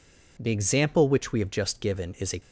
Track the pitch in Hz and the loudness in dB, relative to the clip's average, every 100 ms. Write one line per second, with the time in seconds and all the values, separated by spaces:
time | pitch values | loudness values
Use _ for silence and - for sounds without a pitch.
0 | _ - _ - 117 107 98 131 151 175 | _ -20 _ -6 -2 0 0 2 2 4
1 | 139 135 - 117 101 - 101 - 104 95 | 4 4 2 -2 -2 -2 -4 -4 -4 -4
2 | 87 90 95 90 - | -6 -6 -6 -6 -8